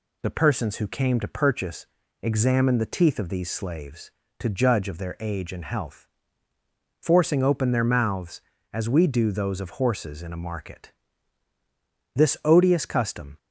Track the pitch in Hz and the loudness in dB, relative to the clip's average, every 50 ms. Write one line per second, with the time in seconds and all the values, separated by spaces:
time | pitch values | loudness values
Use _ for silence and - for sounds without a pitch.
0 | _ _ _ _ - 104 - - 160 151 135 - 120 107 - - 110 98 - - | _ _ _ _ -6 -6 -2 2 2 2 4 2 -2 -4 -2 -2 -6 -6 -2 -2
1 | 135 131 127 117 101 92 - - 151 139 131 - - 85 85 - - _ _ _ | 0 0 0 0 -2 -4 -4 0 0 0 0 0 -6 -8 -8 -10 -18 _ _ _
2 | _ _ _ _ - 117 110 107 110 131 127 131 131 131 127 117 110 - - - | _ _ _ _ -4 -2 0 2 2 2 2 2 2 2 2 0 -2 -4 0 0
3 | 180 156 - - 98 85 98 92 90 - - - 101 90 85 80 73 69 73 - | 0 2 2 -2 -6 -4 -4 -6 -4 -6 -8 -8 -6 -6 -6 -8 -10 -12 -14 -18
4 | - - _ _ _ _ _ _ - 113 98 90 123 127 120 107 92 101 87 82 | -20 -20 _ _ _ _ _ _ -6 -4 0 2 2 4 4 2 0 -2 -6 -6
5 | 95 92 - _ 113 107 104 98 90 - 92 87 82 - 120 110 82 71 - - | -6 -8 -6 _ -6 -4 -4 -4 -4 -6 -8 -10 -8 -6 -6 -6 -6 -8 -12 -20
6 | _ _ _ _ _ _ _ _ _ _ _ _ _ _ _ _ _ _ _ _ | _ _ _ _ _ _ _ _ _ _ _ _ _ _ _ _ _ _ _ _
7 | - - 165 180 165 - 151 135 131 139 143 - 135 127 123 117 117 117 123 123 | 0 4 4 4 4 2 0 2 2 2 2 2 0 0 2 2 2 2 2 2
8 | 117 107 98 95 90 85 - - _ _ _ _ _ _ - 113 107 113 127 156 | 2 0 0 -4 -6 -10 -14 -18 _ _ _ _ _ _ -6 -4 -2 2 2 4
9 | 185 160 120 123 113 107 98 104 101 98 98 92 95 87 - - 131 123 107 - | 2 4 2 2 0 2 0 -2 -2 -2 -2 -4 -6 -10 -4 -2 0 0 0 -2
10 | - 80 73 78 87 82 85 85 85 85 85 82 - - - - - - _ _ | -8 -12 -10 -10 -10 -8 -8 -8 -6 -8 -8 -10 -12 -14 -18 -18 -20 -20 _ _
11 | _ _ _ _ _ _ _ _ _ _ _ _ _ _ _ _ _ _ _ _ | _ _ _ _ _ _ _ _ _ _ _ _ _ _ _ _ _ _ _ _
12 | _ _ _ 123 156 147 - - - 151 160 180 180 180 180 165 - _ - 139 | _ _ _ 2 2 2 2 -2 4 6 6 8 8 6 2 2 0 _ -2 -2
13 | 110 - - - 76 71 71 _ _ _ | -2 -2 -6 -10 -12 -12 -14 _ _ _